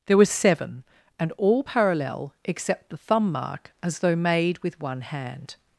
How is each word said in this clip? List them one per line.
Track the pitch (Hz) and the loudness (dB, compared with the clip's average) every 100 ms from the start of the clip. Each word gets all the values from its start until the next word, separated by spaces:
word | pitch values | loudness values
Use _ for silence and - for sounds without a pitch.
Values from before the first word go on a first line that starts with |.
| - | 4
There | 196 | 6
were | |
seven; | 202 - 208 160 120 120 - _ _ - | 6 6 2 2 -2 -10 -18 _ _ -6
and | 160 | -4
all | - 196 240 | 2 2 2
parallel, | 277 247 202 165 131 - 143 _ - | 0 0 2 2 -4 -6 -10 _ -8
except | 170 - 180 _ | -6 -4 -4 _
the | 151 | -18
thumb | - 220 208 | 0 0 2
mark, | 143 131 139 - _ | -2 -6 -10 -14 _
as | 175 156 | -8 0
though | 180 170 | 0 2
made | 170 170 170 175 | 2 2 0 -2
with | 180 - | -6 -6
one | 147 131 | -8 -8
hand. | 120 147 127 131 127 - _ | -8 -10 -10 -12 -16 -20 _